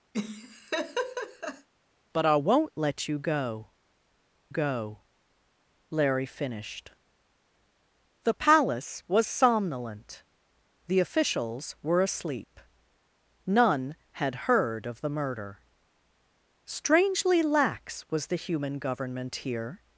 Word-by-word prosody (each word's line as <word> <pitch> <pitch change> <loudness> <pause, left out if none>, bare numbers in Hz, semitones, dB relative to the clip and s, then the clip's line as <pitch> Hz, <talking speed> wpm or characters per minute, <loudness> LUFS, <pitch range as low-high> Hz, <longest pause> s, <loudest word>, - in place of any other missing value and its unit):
"But 160 -1 +2
I 155 -1 +7
won't 245 - +3
let 150 -2 -2
you 150 -1 -1
go 135 -8 -3 0.8
go," 115 - -3 0.9
Larry 135 -4 +2
finished. 120 -6 -8 1.3
The 230 - +3
palace 295 - +4
was 215 +5 +4
somnolent; 145 - +1 0.6
the 185 +1 +2
officials 150 - 0
were 170 +4 +3
asleep: 190 - -3 0.9
none 185 - +3
had 135 -4 -4
heard 115 - +3
of 120 0 -8
the 150 - -2
murder. 125 -10 -5 1.0
Strangely 365 +1 +4
lax 295 -4 +1
was 155 -2 -2
the 175 - -1
human 145 -5 -4
government 130 -2 -5
here. 120 - -6
150 Hz, 90 wpm, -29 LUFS, 125-200 Hz, 1.3 s, I